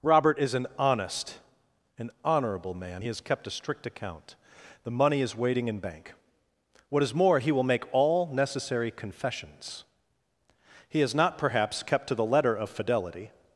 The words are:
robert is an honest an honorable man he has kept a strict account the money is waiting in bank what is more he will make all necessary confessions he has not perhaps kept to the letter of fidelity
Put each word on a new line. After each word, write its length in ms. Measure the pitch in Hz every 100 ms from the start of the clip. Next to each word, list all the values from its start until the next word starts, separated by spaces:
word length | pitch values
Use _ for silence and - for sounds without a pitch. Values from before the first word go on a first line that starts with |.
robert 360 | 151 156 151 143
is 140 | 139
an 120 | 127 127 -
honest 600 | 139 120 92 - - - _ _ _ _ _ -
an 120 | 117 _
honorable 500 | 151 160 120 95 92
man 300 | 90 90 90
he 80 | 117
has 140 | 107
kept 260 | - 135 104
a 40 |
strict 360 | - - 143 120
account 480 | - 101 80 - - _ - - -
the 80 | 123
money 300 | 120 147 143
is 120 | 123
waiting 340 | 110 123 123 120
in 100 | 107
bank 340 | 92 80 - - _ _ _ _ _ _ _
what 140 | 143
is 120 | 139
more 240 | 143 185 151
he 120 | 127
will 120 | 135
make 300 | 127 123 -
all 340 | 131 147 170 175
necessary 640 | 131 139 135 - 123 117
confessions 920 | - 104 - 131 - 76 - - - - _ _ _ _ _ _ _ _ - _
he 120 | 156
has 140 | 131
not 240 | 143 175 -
perhaps 440 | 143 117 107 -
kept 260 | - 139 -
to 60 |
the 100 | 113
letter 300 | 110 139 135
of 140 | 107 107
fidelity 640 | - 104 120 90 87 107 _ _